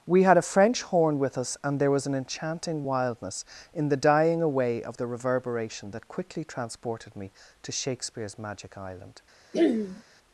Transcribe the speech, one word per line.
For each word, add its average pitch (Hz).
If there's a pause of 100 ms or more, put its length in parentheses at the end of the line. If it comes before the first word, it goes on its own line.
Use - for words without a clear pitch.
We 185
had 185
a 170
French -
horn 160
with 135
us, 123
and 143
there 143
was 139
an 139
enchanting 156
wildness 127 (300)
in 151
the 139
dying 156
away 131
of -
the 123
reverberation 120
that 110
quickly -
transported 117
me 95 (300)
to -
Shakespeare's -
magic 104
island. 95 (1120)